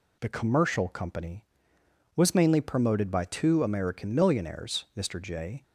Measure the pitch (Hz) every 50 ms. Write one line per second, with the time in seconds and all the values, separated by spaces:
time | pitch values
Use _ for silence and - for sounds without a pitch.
0 | _ _ _ _ - 110 - - - 113 120 151 170 - - - 92 87 _ -
1 | 95 87 - 82 85 85 87 104 _ _ _ _ _ _ _ _ _ _ _ _
2 | _ _ _ - 175 180 - 180 170 160 160 156 143 - - 131 120 117 107 104
3 | 104 92 95 90 87 - - - - 160 165 160 139 104 104 101 95 90 87 -
4 | - 101 110 147 185 190 147 110 85 78 80 - - - - - - _ _ 104
5 | 98 - - 87 92 90 85 82 80 90 117 139 _ _